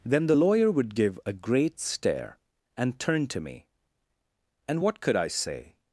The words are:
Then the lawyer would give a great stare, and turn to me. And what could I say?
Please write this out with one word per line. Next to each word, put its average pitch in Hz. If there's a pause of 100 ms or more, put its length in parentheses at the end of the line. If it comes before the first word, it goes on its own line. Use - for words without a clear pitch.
Then 143
the 156
lawyer 208
would 123
give 104
a 104
great 123
stare, - (380)
and 123
turn 156
to 95
me. 67 (1000)
And 160
what 208
could 123
I 85
say? - (160)